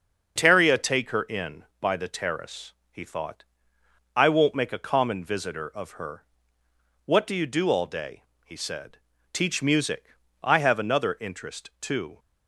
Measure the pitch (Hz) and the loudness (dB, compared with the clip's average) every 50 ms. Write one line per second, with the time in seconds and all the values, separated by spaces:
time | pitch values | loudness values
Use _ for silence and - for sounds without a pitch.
0 | _ _ _ _ _ _ _ - 156 160 180 185 170 156 135 120 - - 135 131 | _ _ _ _ _ _ _ 4 6 8 8 8 8 6 4 4 2 0 -2 -2
1 | 120 - - 107 - - 117 98 87 78 73 78 - _ _ _ - 98 95 87 | -2 -2 -4 -4 -4 -2 -4 -4 -4 -6 -10 -14 -20 _ _ _ -2 -2 0 0
2 | 90 85 - - 101 90 80 - - - - - - - _ _ _ _ _ 117 | -4 -8 -8 -6 -4 -4 -4 -4 -8 -14 -16 -16 -16 -18 _ _ _ _ _ -16
3 | 113 - - 82 78 78 - _ - _ _ _ _ _ _ _ _ _ _ _ | -16 -10 -8 -8 -8 -8 -10 _ -20 _ _ _ _ _ _ _ _ _ _ _
4 | _ _ _ 120 135 156 156 156 151 135 120 139 123 - - - - - - 135 | _ _ _ 4 4 4 6 6 4 4 4 -2 -4 -4 -4 -10 -4 0 2 2
5 | 127 120 104 92 87 85 104 98 90 92 78 80 78 73 _ 104 92 - - - | 2 2 -2 -6 -4 -4 -6 -4 -4 -6 -8 -8 -10 -8 _ -12 -12 -12 -12 -12
6 | 87 76 76 - _ _ _ _ _ _ _ _ _ _ _ _ _ _ _ _ | -12 -12 -12 -14 _ _ _ _ _ _ _ _ _ _ _ _ _ _ _ _
7 | _ - 156 208 214 - 196 185 165 131 117 156 185 180 123 90 87 80 - 82 | _ 2 2 2 2 0 -4 -4 -4 -2 0 0 2 2 2 2 0 -2 -6 -8
8 | 76 67 60 _ _ _ _ _ _ _ 80 76 - - 82 71 71 - - _ | -8 -10 -12 _ _ _ _ _ _ _ -12 -10 -8 -8 -8 -10 -12 -16 -20 _
9 | _ _ _ _ _ _ - - 180 180 - - 139 143 151 156 139 - 85 - | _ _ _ _ _ _ -4 -2 -2 -2 -2 -2 2 2 2 2 2 -2 -6 -8
10 | _ _ _ _ _ _ _ _ - 123 151 160 143 135 120 107 104 107 127 143 | _ _ _ _ _ _ _ _ 0 2 2 4 4 4 2 2 0 0 0 0
11 | 120 101 87 _ 113 98 87 - - 78 - - _ - _ _ - - 143 120 | 0 -2 -4 _ -8 -12 -12 -12 -14 -14 -14 -14 _ -20 _ _ -8 -6 -6 -6
12 | 87 76 87 101 _ _ _ _ _ | -6 -8 -14 _ _ _ _ _ _